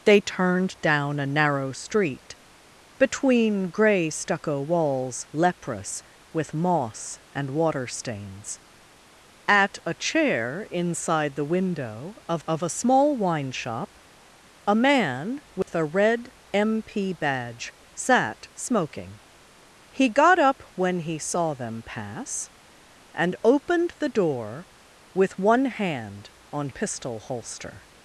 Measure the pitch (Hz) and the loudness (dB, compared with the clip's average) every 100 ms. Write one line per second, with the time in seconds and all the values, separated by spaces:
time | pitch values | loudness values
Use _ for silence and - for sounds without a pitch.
0 | - 202 - - 185 180 185 - 165 147 | 8 6 4 0 2 2 0 0 0 2
1 | 143 147 139 143 147 139 135 127 - 220 | 0 -2 0 2 2 2 -4 -8 -2 0
2 | 175 123 - - - - - - - - | 0 -4 -14 -20 -20 -20 -20 -20 -20 0
3 | 262 - 269 247 220 202 185 - 214 196 | 0 2 4 4 4 0 -2 2 4 4
4 | 160 - - 170 - 139 143 170 156 131 | 0 -4 -6 -4 -2 -4 0 0 2 0
5 | 127 120 - 147 180 - - 107 101 - | -4 -8 -8 0 0 0 -8 -8 -8 -12
6 | - - - 160 147 151 180 170 117 - | -14 -20 -8 -6 -4 -2 0 0 -2 -8
7 | - - - 143 139 143 165 147 123 - | -14 -16 -10 -8 -4 0 0 0 -6 -8
8 | - 101 101 98 107 - - - - - | -8 -10 -12 -14 -14 -14 -16 -20 -20 -20
9 | - - - - - 202 196 - - 165 | -20 -20 -20 -8 2 4 4 -2 -8 -4
10 | - 320 294 143 117 156 214 175 175 165 | -2 2 2 2 -2 -6 -6 -2 -2 -2
11 | - 160 151 143 143 180 185 165 120 107 | 0 0 0 -2 -2 0 0 -4 -8 -10
12 | 156 220 - 165 - 160 170 - 233 262 | -12 -14 -6 -4 -2 -4 -4 -2 2 4
13 | 294 269 185 160 135 - 127 113 185 - | 4 2 0 0 -4 -6 -6 -6 -8 -14
14 | - - - - - - - 214 262 277 | -20 -20 -20 -20 -20 -6 0 4 4 4
15 | 170 123 175 277 - - - 170 156 180 | 2 -2 -6 -8 -10 -8 -4 -2 0 2
16 | 214 233 240 - - 202 214 220 - 214 | 2 2 -4 -20 -4 0 2 0 -4 -4
17 | 190 175 147 131 120 117 - - - - | -4 -2 -2 -2 -6 -12 -14 -16 -20 -8
18 | - 240 120 - - - - 233 156 - | 2 4 4 -6 -16 -14 -2 -2 -2 -8
19 | 90 104 - - - - - - - - | -14 -18 -20 -20 -20 -20 -20 -20 -18 0
20 | 262 214 320 359 269 269 - - 185 180 | 2 6 6 6 4 2 -8 -2 0 0
21 | 160 156 - 190 165 135 120 113 - 117 | -4 -6 -4 0 0 -2 -6 -8 -10 -10
22 | 104 131 285 - - - - - - - | -10 -10 -8 -10 -10 -16 -20 -20 -20 -20
23 | - - 170 - 220 277 - 349 339 - | -14 -2 0 4 4 4 2 0 0 -2
24 | 294 233 170 127 107 127 185 - - - | -2 0 0 0 -6 -10 -16 -20 -20 -20
25 | - 180 190 - 190 240 269 214 196 135 | -8 0 0 2 4 4 2 -2 -2 -2
26 | 107 101 - - - 147 143 - 214 - | -8 -14 -18 -20 -10 -8 -6 -6 -6 -6
27 | 139 113 - 123 - - - 101 - - | -8 -10 -8 -10 -10 -14 -14 -16 -20 -20